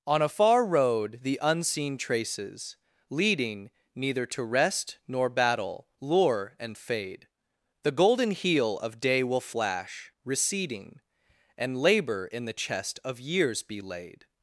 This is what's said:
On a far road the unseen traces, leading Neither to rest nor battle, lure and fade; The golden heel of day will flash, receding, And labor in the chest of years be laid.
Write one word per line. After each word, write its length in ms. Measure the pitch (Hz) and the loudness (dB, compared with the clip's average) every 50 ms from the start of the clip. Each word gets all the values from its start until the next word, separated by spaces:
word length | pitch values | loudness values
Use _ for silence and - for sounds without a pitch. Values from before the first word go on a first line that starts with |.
| _ | _
On 140 | - 147 156 | 2 2 2
a 80 | 151 | 2
far 380 | 147 - - 208 220 233 247 247 | 2 4 4 6 6 6 6 4
road 540 | 202 170 147 135 123 117 113 107 107 110 120 127 | 4 4 4 4 4 2 0 -2 -4 -8 -6 -2
the 160 | 135 139 - | -2 -2 0
unseen 560 | - 156 160 170 165 - - 156 147 143 135 | 2 0 0 2 0 -2 -2 -2 -2 -4 -4
traces, 800 | 127 - - 139 117 113 - - - 101 101 101 - - - - _ _ _ _ _ _ _ | -6 -2 0 0 0 0 -4 -6 -8 -8 -10 -10 -12 -14 -14 -16 _ _ _ _ _ _ _
leading 640 | 131 151 196 214 202 143 123 113 107 101 98 113 _ _ _ _ _ | -2 0 2 2 2 2 0 -4 -4 -10 -12 -16 _ _ _ _ _
Neither 300 | 127 131 135 127 131 123 | -4 -4 -2 -2 -2 -4
to 160 | - - - 123 | -4 -4 -6 -4
rest 560 | 110 117 131 151 190 202 - - - - _ _ - | 0 2 2 2 2 0 -4 -6 -8 -14 _ _ -6
nor 200 | 127 127 127 123 | -2 0 0 0
battle, 580 | 123 127 123 120 120 110 98 92 87 - _ _ _ _ | 2 2 2 4 2 0 -2 -6 -6 -10 _ _ _ _
lure 560 | 135 139 165 190 185 147 117 101 98 107 _ | -4 2 4 4 4 4 2 0 -4 -8 _
and 200 | _ 117 113 107 | _ -12 -12 -12
fade; 500 | - - - 120 110 98 92 - - - _ _ _ _ _ _ _ _ _ _ _ - | -14 -6 -4 -4 -4 -4 -8 -10 -14 -18 _ _ _ _ _ _ _ _ _ _ _ -4
The 80 | 151 | -2
golden 400 | 135 143 180 208 247 247 254 220 | 4 6 6 6 6 4 2 0
heel 480 | 190 - - 185 170 143 120 110 101 - | 0 0 0 2 4 4 2 2 0 -4
of 220 | 117 117 113 113 | -6 -8 -6 -2
day 220 | - 131 131 131 127 | 0 2 2 2 2
will 160 | 123 127 127 | 2 0 -2
flash, 720 | - - - 117 110 101 92 90 92 - - - - - _ _ _ | -2 -4 -4 -2 -2 0 -2 -4 -6 -10 -14 -16 -16 -20 _ _ _
receding, 800 | 123 135 131 - - 196 196 185 143 120 98 98 - - - _ _ _ _ _ _ _ _ _ _ _ | -4 -2 0 0 -2 -2 -4 -4 -6 -6 -10 -12 -16 -20 -20 _ _ _ _ _ _ _ _ _ _ _
And 240 | - 120 131 131 127 | -6 -4 -4 -2 2
labor 460 | 139 175 214 220 160 123 107 95 92 | 4 4 4 4 2 -2 -4 -4 -4
in 180 | 90 - 120 123 | -8 -8 -8 -8
the 80 | 113 110 | -8 -6
chest 440 | - - - 107 95 - - - - - | -8 -6 -4 -4 -4 -4 -8 -12 -8 -8
of 160 | 131 127 117 | -8 -8 -8
years 420 | 127 143 170 190 165 127 107 - | -8 -2 2 2 2 2 0 -4
be 200 | - - 107 101 | -8 -8 -10 -10
laid. 440 | 98 95 90 87 87 - - _ - _ _ _ | -10 -10 -10 -10 -10 -14 -18 _ -20 _ _ _